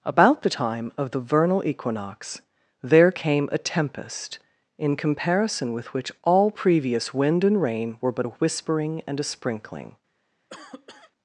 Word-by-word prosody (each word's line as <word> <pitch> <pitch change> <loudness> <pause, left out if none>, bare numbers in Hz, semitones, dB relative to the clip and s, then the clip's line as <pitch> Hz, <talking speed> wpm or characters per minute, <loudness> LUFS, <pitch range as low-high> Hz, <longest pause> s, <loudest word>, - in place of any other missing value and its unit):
About 295 - +6
the 200 - +1
time 115 - -4
of 140 -2 -4
the 135 - -3
vernal 160 +9 +2
equinox 110 -9 -6 0.4
there 160 +7 +7
came 145 -4 -1
a 155 - 0
tempest 155 -4 -5 0.4
in 145 -2 -1
comparison 165 - -1
with 120 +3 -9
which 130 -2 -4
all 195 +5 +5
previous 135 - 0
wind 150 +7 +1
and 200 -1 +4
rain 115 -3 -3
were 125 0 -1
but 125 -1 -3
a - - -4
whispering 160 +3 -2
and 140 +1 -6
a 145 - -2
sprinkling. 125 -6 -8
145 Hz, 145 wpm, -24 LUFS, 125-165 Hz, 0.4 s, there